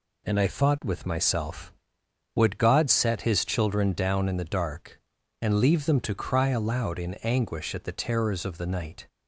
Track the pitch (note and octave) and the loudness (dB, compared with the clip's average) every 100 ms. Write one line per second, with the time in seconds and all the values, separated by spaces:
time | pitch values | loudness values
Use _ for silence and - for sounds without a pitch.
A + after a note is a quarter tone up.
0 | _ _ - G2+ G2 - C#3 D3 A2 F2 | _ _ -2 2 0 2 0 2 -2 -4
1 | F#2 E2 - E2+ D2+ - - _ _ _ | -4 -2 0 -2 -4 -8 -16 _ _ _
2 | _ _ _ - A2 - A2+ C#3 D3+ - | _ _ _ 2 2 4 4 4 4 2
3 | A#2 A2 A#2+ G2+ - - G#2+ G2+ G2+ F2+ | 0 0 0 0 0 0 2 2 2 2
4 | F#2 G2 F#2+ F2+ E2+ G2 E2 D#2+ - - | 0 2 0 -2 -2 -2 -2 -6 -16 -20
5 | _ _ _ _ A2 G#2 C3 E3 D3 C#3 | _ _ _ _ 0 4 4 4 2 0
6 | - G2+ - C3 C3+ B2+ G#2+ B2+ G#2 E2+ | 0 -6 -2 0 2 0 0 -2 -2 -2
7 | F2 F#2+ A2+ B2+ A2+ D#2+ - F#2 - - | -6 -4 0 0 0 -4 -6 -6 -8 -6
8 | - A#2 A2 F#2 G2 E2+ F2 F#2 D#2+ - | -2 0 0 -2 -4 -4 -4 -4 -6 -12
9 | - _ | -20 _